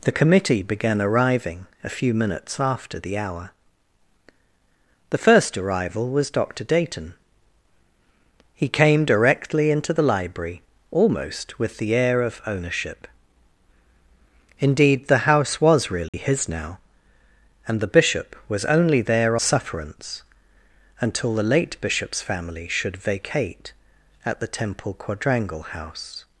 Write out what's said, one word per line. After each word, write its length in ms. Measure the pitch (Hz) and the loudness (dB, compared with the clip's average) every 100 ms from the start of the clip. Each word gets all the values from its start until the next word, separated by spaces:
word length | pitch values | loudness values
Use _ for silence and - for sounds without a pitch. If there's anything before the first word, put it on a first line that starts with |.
The 80 | - | 0
committee 520 | - 156 190 - 113 | 4 6 6 4 -2
began 360 | 92 104 113 104 | 0 -2 0 2
arriving 680 | 101 113 127 127 - 85 92 _ | 2 2 4 2 -2 -10 -16 _
a 60 | - | -12
few 260 | - 127 | -2 0
minutes 440 | 113 107 82 - - | 0 0 -2 -8 -4
after 400 | 135 123 - 85 | -2 -2 -8 -10
the 200 | 87 104 | -6 -6
hour. 320 | 104 87 90 _ _ _ _ _ _ _ _ _ _ _ _ _ _ _ _ | -4 -8 -12 _ _ _ _ _ _ _ _ _ _ _ _ _ _ _ _
The 80 | - | 2
first 400 | - 226 - - | 6 6 4 -4
arrival 500 | 95 92 90 107 123 | -2 -2 -2 -4 -2
was 220 | 139 139 | 0 0
Doctor 320 | 131 - - | -2 -2 -6
Dayton. 500 | 131 165 165 - 80 - _ _ _ _ _ _ _ _ _ _ _ _ _ | 0 0 0 -8 -12 -16 _ _ _ _ _ _ _ _ _ _ _ _ _
He 120 | _ 139 | _ -2
came 380 | - 151 151 | 4 4 4
directly 640 | 147 107 120 - - 156 151 | 4 4 4 2 -2 0 2
into 240 | 151 151 | 0 0
the 100 | 165 | 0
library, 600 | 143 101 90 90 85 87 _ _ _ | 2 0 -2 -8 -10 -10 _ _ _
almost 680 | 160 214 95 69 - - - | 2 2 2 -4 -10 -14 -6
with 160 | 113 - | -6 -4
the 180 | 107 | 0
air 280 | 117 123 123 | 2 2 0
of 180 | 120 - - | -2 -6 -8
ownership. 600 | 98 87 - 78 80 - _ _ _ _ _ _ _ _ _ _ _ _ _ _ _ | -6 -6 -6 -8 -12 -18 _ _ _ _ _ _ _ _ _ _ _ _ _ _ _
Indeed, 520 | 139 139 143 135 - | 2 6 6 4 4
the 160 | 131 147 | 2 4
house 340 | 151 139 - | 2 2 2
was 320 | 156 151 - | 4 4 2
really 260 | 90 85 110 | -4 -4 -4
his 300 | - 135 - | -2 -2 -2
now, 320 | 80 78 92 _ _ _ _ _ _ _ _ - | -6 -8 -12 _ _ _ _ _ _ _ _ -4
and 140 | 110 | -2
the 140 | 101 165 | 4 4
bishop 420 | - 80 - - - | 4 -4 -8 -18 -6
was 160 | 104 | -4
only 380 | - 156 170 139 | 2 2 4 2
there 340 | 110 113 113 113 | 2 2 2 0
sufferance 840 | - 139 - 82 76 - - - _ _ _ _ _ _ _ - | 0 0 -2 -10 -10 -14 -16 -16 _ _ _ _ _ _ _ -4
until 320 | 117 - 120 | -4 -2 -2
the 120 | 110 | 0
late 360 | 104 147 170 - | 2 0 0 -8
bishop's 420 | 101 - 98 - | -6 -4 -6 -8
family 440 | - 92 85 82 85 | -6 -6 -6 -10 -8
should 300 | - 101 92 | -6 -6 -4
vacate 760 | - 98 - 151 98 - - _ _ _ _ _ | -4 -4 -4 -4 -4 -8 -20 _ _ _ _ _
at 160 | 120 113 | -8 -6
the 80 | 113 | -8
temple 460 | - 107 92 104 | -6 -6 -6 -8
quadrangle 680 | 95 - 101 139 123 98 80 | -8 -8 -4 0 0 -2 -8
house. 640 | 82 82 78 - - - - _ | -10 -12 -12 -14 -16 -18 -20 _